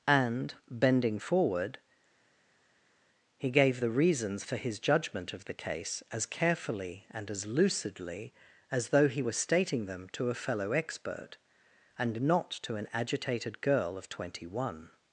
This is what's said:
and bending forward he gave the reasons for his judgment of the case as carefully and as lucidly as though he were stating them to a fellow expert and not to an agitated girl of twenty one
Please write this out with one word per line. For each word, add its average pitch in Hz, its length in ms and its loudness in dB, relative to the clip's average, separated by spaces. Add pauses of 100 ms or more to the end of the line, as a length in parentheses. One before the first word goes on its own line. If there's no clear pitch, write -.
and 135 460 4 (160)
bending 120 500 4
forward 117 600 0 (1600)
he 135 120 -2
gave 131 320 4
the 120 100 0
reasons 117 560 2
for 123 120 -4
his 107 220 -4
judgment 139 540 0
of 98 120 -14
the - 100 -8
case - 560 -6
as 113 160 -4
carefully 101 840 -2
and 107 200 -8
as 98 160 -6
lucidly 107 880 0 (380)
as 127 180 0
though 147 200 6
he 131 140 -2
were 117 120 0
stating 160 520 0
them 92 280 -8
to 123 160 -2
a 120 60 0
fellow 104 380 -2
expert - 640 -6 (600)
and 117 240 -2
not 160 300 2
to - 240 -8
an 104 180 -6
agitated 120 680 -4
girl 98 360 2
of 92 120 -12
twenty 87 360 -8
one 87 460 -6 (220)